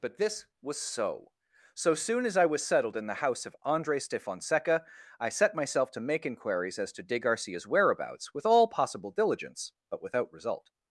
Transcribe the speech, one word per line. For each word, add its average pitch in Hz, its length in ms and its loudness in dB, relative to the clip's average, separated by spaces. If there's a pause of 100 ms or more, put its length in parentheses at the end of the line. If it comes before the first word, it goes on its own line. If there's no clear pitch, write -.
But - 160 -8
this 208 300 -2 (140)
was 143 180 -6
so. - 520 -4 (440)
So 170 180 2
soon 233 320 0
as 208 100 -2
I 180 120 8
was 151 180 0
settled 117 320 2
in 107 100 -4
the 104 60 -4
house 127 320 -2
of 107 180 -14
Andres 147 440 0
de 117 120 -4
Fonseca 156 640 0 (360)
I 117 100 -2
set - 260 2
myself 135 360 0
to 120 100 -8
make 151 240 -2
inquiries 95 540 -2
as 98 140 -4
to - 100 -12
de 120 160 -2
Garcia's 110 480 -2
whereabouts 110 680 0
with 143 120 -8
all 226 220 8
possible 117 440 -2
diligence, 147 640 -2 (160)
but - 120 -8
without - 320 -2
result. 85 380 -6 (180)